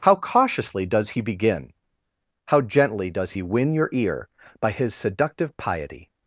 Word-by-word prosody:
How 195 0 +9
cautiously 215 - +1
does 105 +2 +1
he 120 - -2
begin, 105 - -1 0.7
how 145 -1 +5
gently 110 -7 +2
does 90 +1 -4
he 95 -1 -5
win 120 - +1
your 155 0 +1
ear 125 -3 -2 0.3
by 110 - +2
his 110 +1 -2
seductive 150 - -2
piety! - - -6
115 Hz, 155 wpm, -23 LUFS, 100-150 Hz, 0.7 s, How